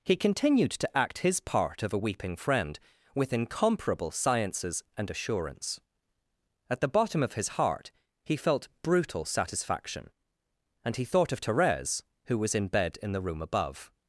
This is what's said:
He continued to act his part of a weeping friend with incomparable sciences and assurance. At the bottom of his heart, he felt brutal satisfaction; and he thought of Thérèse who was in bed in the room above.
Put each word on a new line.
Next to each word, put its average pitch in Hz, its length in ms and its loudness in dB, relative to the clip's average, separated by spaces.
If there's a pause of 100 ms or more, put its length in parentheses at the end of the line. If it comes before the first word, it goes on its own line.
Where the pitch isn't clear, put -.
He 185 120 4
continued 214 560 4
to - 260 -2
act - 220 0
his 180 200 2
part - 440 0
of 104 100 -2
a 107 40 0
weeping 95 400 -2
friend 92 440 -2 (360)
with 135 180 0
incomparable 117 760 0
sciences 104 720 -2 (120)
and 101 140 -4
assurance. 90 720 -4 (880)
At 123 120 -2
the 143 60 2
bottom 202 360 2
of - 100 -2
his - 160 -4
heart, - 420 -2 (320)
he 151 140 -2
felt 147 300 0 (140)
brutal 160 440 0
satisfaction; - 840 -4 (760)
and 117 100 -2
he 127 100 -4
thought 175 260 2
of 131 100 -4
Thérèse 110 640 0 (220)
who 123 120 0
was 107 160 0
in 101 140 2
bed 90 340 0
in 104 100 -4
the 95 100 -2
room 82 200 -4
above. 80 500 -4 (160)